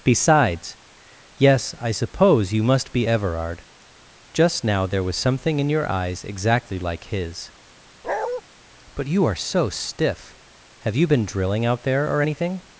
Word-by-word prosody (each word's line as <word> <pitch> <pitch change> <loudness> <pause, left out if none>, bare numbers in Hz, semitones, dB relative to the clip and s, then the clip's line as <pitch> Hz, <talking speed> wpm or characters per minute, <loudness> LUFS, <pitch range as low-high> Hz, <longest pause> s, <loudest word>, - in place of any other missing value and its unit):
Besides 125 - +4 0.6
Yes, 135 -4 +4
I 120 -1 -3
suppose 115 - +3
you 110 0 +1
must 130 +3 +2
be 120 -3 0
Everard. 85 -7 -2 0.7
Just 165 -3 +2
now 100 -4 +1
there 95 0 -2
was 90 -1 -3
something 130 - 0
in 140 +1 0
your 155 0 0
eyes 90 -1 -3
exactly 105 +1 -1
like 85 -2 -6
his. 90 -4 -7 1.5
But 140 -1 -5
you 185 +3 +2
are 100 - 0
so - - 0
stiff. - - -4 0.5
Have 110 +1 -4
you 170 +5 +4
been 145 -9 +2
drilling 100 +4 -2
out 120 0 -1
there 140 +2 0
or 145 - +2
anything?" 170 +5 -2
115 Hz, 150 wpm, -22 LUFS, 95-145 Hz, 1.5 s, Besides